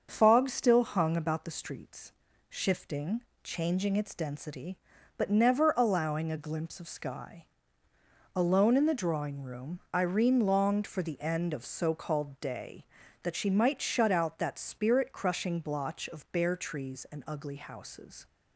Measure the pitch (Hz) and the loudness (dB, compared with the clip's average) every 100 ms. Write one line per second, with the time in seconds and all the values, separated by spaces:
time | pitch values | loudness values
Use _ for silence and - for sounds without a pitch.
0 | - - 214 233 262 - 247 240 233 190 | -16 4 8 8 4 2 6 6 4 0
1 | 160 165 160 160 - - - 131 - - | 2 0 0 -2 -4 -10 -10 -10 -12 -18
2 | - _ _ _ _ - - 180 - 147 | -20 _ _ _ _ -4 0 0 -2 -6
3 | 151 233 _ _ - - 170 180 196 202 | -4 -4 _ _ -10 -4 0 0 2 0
4 | 208 - 151 147 - 139 151 185 _ - | -2 -6 -6 -4 -8 -10 -10 -12 _ -20
5 | - - 214 208 240 254 311 - 233 180 | -20 -6 2 6 6 6 4 4 2 2
6 | 156 151 160 156 151 156 165 - 170 - | 0 -2 -2 -4 -4 -6 -6 -10 -14 -8
7 | 139 131 - 170 - _ _ _ _ _ | -8 -6 -12 -16 -20 _ _ _ _ _
8 | _ _ _ 185 175 190 214 262 302 269 | _ _ _ 0 4 6 6 6 4 2
9 | 175 156 147 139 131 123 131 175 _ 180 | 0 0 -2 -6 -8 -8 -8 -10 _ 0
10 | 180 196 240 254 202 196 196 208 202 - | 2 2 4 4 4 4 2 0 -2 -4
11 | 160 - 156 165 175 143 - - 165 160 | -4 -4 -2 0 -2 -4 -8 -2 -2 -2
12 | - 151 143 139 139 117 104 - - - | -2 -2 -2 -6 -6 -6 -8 -14 -20 -20
13 | - _ 175 - 208 190 240 - - - | -20 _ -6 -2 2 4 2 0 -4 2
14 | 220 180 165 - 156 - - - 214 247 | 2 4 0 -2 -6 -4 -14 -4 2 2
15 | 262 - 185 180 185 170 151 147 135 - | 0 -2 -2 -2 -4 -4 -4 -4 -4 -8
16 | - 151 - 170 170 180 - 147 135 131 | -12 -12 -6 -2 0 -2 -6 -8 -8 -10
17 | - 147 143 147 143 143 - 113 - - | -12 -12 -10 -8 -8 -10 -12 -14 -14 -16
18 | - - - _ _ | -16 -18 -20 _ _